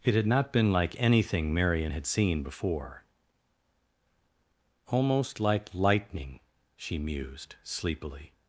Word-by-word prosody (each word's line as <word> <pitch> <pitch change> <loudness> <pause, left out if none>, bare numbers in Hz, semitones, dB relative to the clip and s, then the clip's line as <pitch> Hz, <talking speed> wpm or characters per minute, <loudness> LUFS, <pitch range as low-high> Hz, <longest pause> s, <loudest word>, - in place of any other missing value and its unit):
It - - +3
had 110 -1 +3
not 135 +5 +2
been 115 -5 +4
like 90 -2 0
anything 110 -10 +3
Marian 85 -2 +1
had 75 0 -7
seen 90 -5 +1
before. 70 - -6 1.8
"Almost 135 -1 +1
like 105 -1 0
lightning," 100 -8 0 0.4
she 85 - -6
mused, 70 -3 -8
sleepily. 75 -3 -6
90 Hz, 115 wpm, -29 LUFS, 75-110 Hz, 1.8 s, been